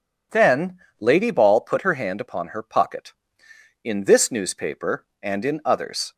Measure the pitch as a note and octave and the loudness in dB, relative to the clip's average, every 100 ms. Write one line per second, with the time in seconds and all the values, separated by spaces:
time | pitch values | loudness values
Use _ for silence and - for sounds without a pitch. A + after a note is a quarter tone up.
0 | _ _ _ A3 G3 C3 F3+ - _ _ | _ _ _ 4 4 4 -2 -10 _ _
1 | A2 E3 A#3 D#3+ G#2 G#2+ - C3+ F#3+ C#3 | 2 2 2 4 4 4 2 -4 -2 -4
2 | G2+ G2 - F#2 E2+ A2 - B2 - - | -6 -8 -8 -10 -8 -12 -4 -2 -2 -6
3 | - _ _ _ _ - _ _ A#2+ G2+ | -16 _ _ _ _ -20 _ _ -6 -4
4 | G2 A#3+ - A#2 F2+ - D#2 - E2+ A#2+ | 2 2 2 -4 -6 -8 -8 -6 -6 -6
5 | _ _ G2+ G2+ B2 D#3 - G2 D2 - | _ _ -6 -4 -4 -6 -2 -2 -2 -10
6 | - | -10